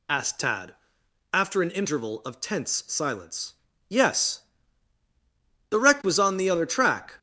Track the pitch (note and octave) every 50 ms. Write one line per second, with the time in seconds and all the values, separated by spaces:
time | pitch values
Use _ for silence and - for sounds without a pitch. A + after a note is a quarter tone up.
0 | _ - D3 C3+ - - - - - C3 A2 G2 F#2 F2 - _ _ _ _ _
1 | _ _ _ _ _ _ - F#3 G3 - - G3 F3 E3+ - F#3+ G3+ E3+ D3+ C3+
2 | A2+ G#2+ G#2+ - - C3 A#2 _ - - G#3+ E3+ B2 - - - - - - -
3 | D#3 C#3 A#2+ F#2+ F2 E2 - - - - _ _ _ _ _ _ _ _ G3 B3+
4 | C4 D3+ - - - - - - _ _ _ _ _ _ _ _ _ _ _ _
5 | _ _ _ _ _ _ _ _ _ _ _ _ _ _ - G#3+ B3 C#4+ C#4+ C#4+
6 | - F#3+ E3 F#3+ G3 G3 F#3+ F#3+ F#3+ F#3+ F3+ E3+ E3 - - - B3+ F#3+ B2 G2
7 | - - - -